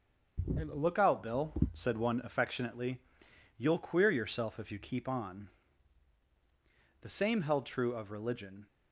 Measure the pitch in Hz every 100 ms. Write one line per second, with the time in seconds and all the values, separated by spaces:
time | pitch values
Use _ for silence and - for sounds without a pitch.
0 | _ _ _ - - - 156 151 165 175
1 | 190 139 113 117 156 - - - 123 110
2 | 117 120 - - 120 - 123 117 123 127
3 | _ _ - - - - 127 170 - 165
4 | 214 143 107 - 110 - 104 104 - 123
5 | 131 131 101 95 101 _ _ _ _ _
6 | _ _ _ _ _ _ _ _ _ _
7 | - - 208 226 147 143 - - 120 120
8 | 101 104 113 120 101 98 101 _ _